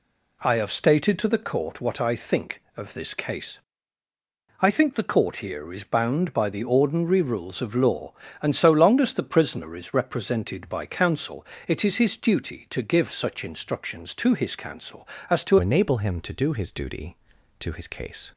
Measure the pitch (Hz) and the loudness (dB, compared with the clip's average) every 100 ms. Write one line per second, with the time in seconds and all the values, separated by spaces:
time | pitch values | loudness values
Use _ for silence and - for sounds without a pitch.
0 | _ _ _ _ 127 117 104 - 165 151 | _ _ _ _ 0 0 0 2 4 6
1 | 208 185 214 220 - 110 80 - 120 - | 4 2 0 0 -2 -4 -4 -4 -6 -2
2 | 120 120 - 147 - - _ - 104 - | -2 -2 0 -2 -2 -14 _ -14 -10 -10
3 | 80 - - 90 - - _ _ _ _ | -8 -8 -6 -8 -10 -16 _ _ _ _
4 | _ _ _ _ _ _ 190 - 302 - | _ _ _ _ _ _ 2 4 2 2
5 | - 180 92 - 98 73 78 95 - 117 | 2 2 2 -2 -8 -8 -8 -10 -2 0
6 | 117 147 180 - 104 101 117 127 143 165 | 2 0 0 0 -2 -2 2 4 4 2
7 | 170 190 143 107 87 - 117 120 127 87 | 2 2 2 -2 -4 -8 -4 2 2 2
8 | - _ - - 147 - 165 156 170 262 | -8 _ -20 -4 -2 4 6 8 6 6
9 | 269 - 139 165 147 - 78 85 - 208 | 2 -2 2 4 4 -2 -10 -12 -2 -2
10 | - 123 101 117 104 92 92 90 76 - | 0 -6 -2 -2 -2 -8 -6 -8 -6 2
11 | 180 156 - 71 - - - 165 202 - | 2 2 -4 -10 -14 -16 -4 0 0 2
12 | 233 - - 185 - - - - 107 170 | 0 2 2 2 0 -14 -6 -6 0 0
13 | 127 - 113 - 95 80 - 127 - 123 | 0 -4 -4 -4 -10 -10 -6 -6 -6 -10
14 | - - 247 214 104 - - - - - | -12 -2 0 2 -2 -4 -12 -14 -16 -18
15 | - - - - - 95 90 147 208 120 | -18 -18 -2 -2 4 4 6 2 2 2
16 | 101 87 - 87 147 120 90 - 67 - | 0 -2 -6 -2 -2 0 -4 -4 -6 -6
17 | 85 - _ _ _ _ - - - - | -10 -14 _ _ _ _ -8 -6 -10 -8
18 | - - - | -10 -10 -10